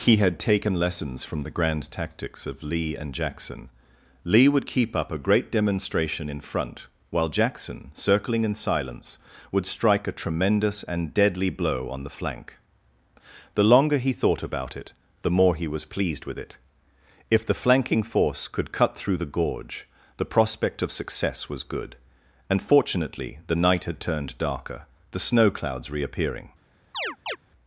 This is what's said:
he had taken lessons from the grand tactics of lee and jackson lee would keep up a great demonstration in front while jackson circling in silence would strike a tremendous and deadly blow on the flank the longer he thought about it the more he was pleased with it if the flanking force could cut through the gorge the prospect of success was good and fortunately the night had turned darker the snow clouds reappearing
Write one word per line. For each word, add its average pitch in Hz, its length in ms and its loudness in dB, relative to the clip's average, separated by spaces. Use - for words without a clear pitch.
he 117 140 8
had 95 220 2
taken 117 340 2
lessons 85 500 -4
from 76 200 -6
the 71 80 -6
grand 80 400 -2
tactics - 560 -8
of 71 160 -10
lee 78 320 -2
and 73 180 -8
jackson 69 560 -8
lee 113 220 6
would 143 180 2
keep - 300 0
up 78 160 -2
a 78 80 -4
great 98 320 2
demonstration 95 760 0
in 73 140 -8
front - 460 -6
while 82 180 0
jackson 78 640 -4
circling 113 500 2
in 104 120 0
silence 69 640 -4
would 95 160 2
strike 104 400 2
a - 120 -6
tremendous 101 640 0
and 85 320 -4
deadly 95 380 2
blow 67 400 -2
on 67 120 -8
the 67 60 -8
flank 65 480 -8
the 104 100 4
longer 135 360 6
he 127 120 0
thought 95 300 2
about 67 340 -6
it - 180 -12
the 87 160 2
more 92 160 6
he 80 140 -4
was 76 180 -4
pleased 87 400 -4
with 67 140 -8
it - 180 -14
if 110 160 4
the 101 80 2
flanking 123 480 2
force 87 460 0
could - 240 -4
cut - 240 0
through 95 220 -2
the 76 160 -4
gorge 65 540 -4
the - 160 -4
prospect 110 480 2
of 110 100 -2
success - 560 -4
was 69 140 -6
good 58 340 -8
and 98 100 2
fortunately 78 840 0
the 85 160 0
night 90 220 2
had 82 160 -8
turned 76 400 -6
darker 69 480 -6
the 90 140 -4
snow 113 260 6
clouds 65 400 -8
reappearing 71 580 -4